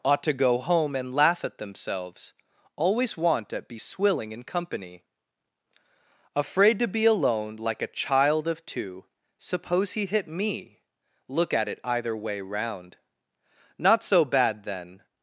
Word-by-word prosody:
Ought 145 +1 +3
to 155 - +2
go 130 -2 +3
home 155 +1 +1
and 130 -1 -4
laugh 150 +5 +4
at - - -5
themselves. 95 -3 -6 0.4
Always 215 +9 +1
want 160 - 0
at - - -6
be 115 -2 -10
swilling 185 - +1
in 115 +3 -10
company. 95 - -6 1.3
Afraid 195 +9 +4
to 240 - +2
be 220 +2 -1
alone 115 - +2
like 110 0 -3
a - - -1
child 145 +3 +2
of 165 0 -3
two. 95 -1 -6 0.3
Suppose 180 +2 0
he 210 -2 -1
hit 205 +1 -1
me. 195 +7 -5 0.5
Look 165 +6 -1
at 110 -1 +2
it - - -7
either 120 -2 -2
way 105 -2 -5
round. 100 -2 -6 0.8
Not - - +5
so - - +5
bad 105 -1 +1
then. 95 -1 -9
135 Hz, 150 wpm, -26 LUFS, 105-175 Hz, 1.3 s, Not